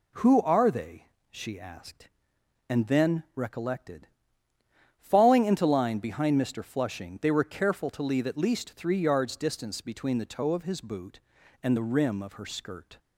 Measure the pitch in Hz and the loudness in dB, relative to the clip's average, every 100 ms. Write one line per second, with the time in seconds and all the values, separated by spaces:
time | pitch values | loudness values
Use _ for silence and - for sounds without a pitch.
0 | _ - 233 262 156 180 240 117 80 85 | _ 2 6 6 4 4 4 0 -10 -16
1 | _ _ _ - - 95 90 85 - - | _ _ _ -12 -10 -10 -14 -16 -20 -20
2 | - _ _ _ _ _ _ 120 113 143 | -20 _ _ _ _ _ _ -2 2 2
3 | 160 165 - - 120 123 117 127 - 80 | 4 0 -6 -8 -8 -6 -6 -8 -10 -18
4 | - _ _ _ _ _ _ _ _ _ | -20 _ _ _ _ _ _ _ _ _
5 | - 196 233 254 214 202 165 143 120 110 | 2 6 8 6 4 4 4 2 2 -2
6 | 110 104 151 139 131 - - 135 120 - | -6 -2 2 2 0 -6 -8 -4 -4 -6
7 | 87 95 156 151 147 - 196 190 147 - | -12 -4 0 0 -2 -2 -2 0 -6 -6
8 | 143 131 123 147 196 240 - - 170 190 | -2 -2 -2 -2 -2 -2 -6 -8 -2 0
9 | 156 139 127 - 151 - 113 - 123 110 | 2 2 0 -4 -6 -6 -10 -10 -10 -6
10 | 135 123 107 - 147 175 170 185 110 101 | -2 -2 -4 -4 -2 -2 -4 -8 -8 -10
11 | 92 - _ _ _ _ 127 117 113 135 | -10 -18 _ _ _ _ 0 0 0 0
12 | 143 101 98 - 101 - - 87 _ - | 0 -2 -8 -12 -12 -12 -12 -16 _ -20
13 | _ | _